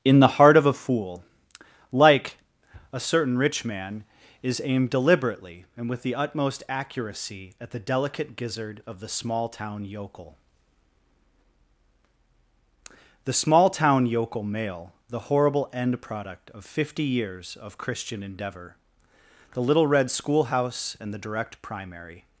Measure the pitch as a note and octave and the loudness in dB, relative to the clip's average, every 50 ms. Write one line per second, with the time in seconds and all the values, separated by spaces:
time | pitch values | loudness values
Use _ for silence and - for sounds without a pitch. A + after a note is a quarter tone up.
0 | _ C3+ C3+ C#3 C3+ B2+ - - C#3+ D3 D3+ D#3 C#3+ C#3+ C3+ - - - B2+ A2+ | _ 8 8 8 8 8 8 8 8 10 10 8 6 6 0 0 -2 -2 -2 -2
1 | G2+ F#2 F2+ F2+ - _ _ _ _ _ _ - - _ _ _ _ _ - B2+ | -2 -6 -10 -14 -16 _ _ _ _ _ _ -20 -20 _ _ _ _ _ 4 8
2 | D3 D#3 D3 C3 - - - _ _ _ _ _ _ _ - - - _ - B2+ | 8 8 8 6 2 -6 -16 _ _ _ _ _ _ _ -20 -20 -18 _ -10 -8
3 | - - - E3 D#3 B2+ B2 B2 C3+ D3+ D3 - - A#2 G#2 F#2+ F#2+ G2 G#2 A2 | -4 0 2 2 2 2 2 2 2 0 0 -2 -6 -6 -8 -6 -8 -10 -10 -12
4 | G#2+ _ _ _ - - _ _ - B2+ B2 - - C#3 C3 C3 C3 A#2 - C3 | -14 _ _ _ -20 -20 _ _ -4 -4 -4 -4 -2 -2 0 0 0 2 0 2
5 | B2+ D#3 F3+ D#3 C3 A#2+ G2+ - F#2+ F2+ E2+ F2 F#2+ _ _ A#2 A#2 A#2 B2+ A#2+ | 4 4 4 4 2 -4 -4 -6 -12 -16 -18 -18 -20 _ _ -10 -6 -6 -6 -4
6 | - C3 A#2+ C3 D3 D3 - D3+ C#3 C3+ C3 - - - C3 C3+ C#3 - - C3 | -4 -4 -2 -2 -4 -4 -2 -2 -2 -2 -2 -6 -10 -8 -8 -8 -8 -8 -8 -8
7 | A#2 G#2 G2 - - - G#2 F#2+ F#2+ F#2 - _ A#2 - - A#2 G2+ - C3 C3 | -8 -8 -10 -12 -12 -12 -12 -14 -16 -18 -16 _ -16 -12 -12 -10 -6 -2 -2 -2
8 | C#3 C#3+ - - D3+ C3+ A2+ - B2 A#2 G#2+ A2+ A2 G#2+ G#2+ - - - G#2 F2+ | -2 -4 -4 -8 -8 -8 -8 -10 -8 -8 -8 -8 -10 -10 -12 -14 -14 -16 -14 -14
9 | G#2+ - - - - A#2 A2+ A2+ A#2 A2+ - - G#2+ G#2+ G#2 G#2 G2+ F#2+ G#2 G#2 | -12 -10 -10 -8 -6 -4 -4 -4 -4 -6 -6 -10 -10 -10 -8 -10 -10 -10 -10 -12
10 | G2+ G2 - - F2 D2+ - _ _ _ _ _ _ _ _ _ _ _ _ _ | -12 -12 -14 -18 -20 -20 -20 _ _ _ _ _ _ _ _ _ _ _ _ _
11 | _ _ _ _ _ _ _ _ _ _ _ _ _ _ _ _ _ _ _ _ | _ _ _ _ _ _ _ _ _ _ _ _ _ _ _ _ _ _ _ _
12 | _ _ _ _ _ _ _ _ _ _ _ _ _ _ _ _ _ - - _ | _ _ _ _ _ _ _ _ _ _ _ _ _ _ _ _ _ -20 -20 _
13 | _ _ _ _ _ C3+ B2+ - - D3+ D#3 E3 F#3 F#3 F#3 - D#3 D3 C#3 C3 | _ _ _ _ _ -4 -4 -2 2 4 6 6 6 6 2 2 2 4 4 4
14 | B2 A#2 A#2 A#2 A2+ A2+ - A2+ G#2 G#2 G#2 A2 A2 G2+ F2+ E2+ F2 G2 _ _ | 2 2 0 -2 -2 -2 -6 -6 -6 -4 -4 -4 -6 -6 -8 -10 -14 -18 _ _
15 | _ _ B2 A2+ - - C#3+ C#3+ D3 D3 C#3+ C#3+ C3+ - - B2+ B2 B2 B2 B2 | _ _ -10 -10 -4 0 2 4 4 2 2 0 -4 -4 -6 -4 -2 -2 -2 -4
16 | - - A2 G#2 G2+ G2 F2+ _ _ - - G#2 G2 - - D#3 D3+ D3 - - | -6 -10 -10 -10 -10 -12 -16 _ _ -20 -20 -20 -20 -8 -4 -4 -4 -4 -4 -6
17 | D3+ C#3 B2+ A#2+ A2 G2 F#2 F#2 F2 - - - A2 G#2 - - - - A#2+ - | -4 -2 -2 -2 -4 -4 -8 -14 -14 -16 -16 -14 -16 -16 -14 -10 -8 -8 -8 -8
18 | - - A#2+ G2+ G2 G2 G2 G2 G2+ G2 F2 F2+ F2+ F2 - _ _ _ _ _ | -8 -10 -10 -10 -12 -12 -10 -10 -10 -10 -10 -12 -18 -20 -20 _ _ _ _ _
19 | _ _ _ _ _ _ _ _ _ _ - B2+ B2 B2+ D3+ E3 D#3+ C#3+ D3 C#3 | _ _ _ _ _ _ _ _ _ _ -6 -4 0 2 4 4 4 4 4 2
20 | C3 B2+ - - - - C#3+ D#3 C#3+ A#2 C3 B2+ B2 B2 A#2+ - - - - - | 2 0 -4 -6 -2 0 0 0 0 0 -2 -2 -2 -2 -6 -10 -10 -10 -12 -10
21 | G#2+ G#2 G2+ G#2 G#2 G#2+ G#2+ A2 A2+ - - _ - - A2 G2 F#2+ F#2 F2 E2+ | -10 -10 -10 -10 -10 -6 -6 -6 -6 -8 -10 _ -14 -12 -12 -12 -12 -14 -14 -16
22 | E2+ E2 E2+ F2 _ _ _ _ | -16 -18 -18 -20 _ _ _ _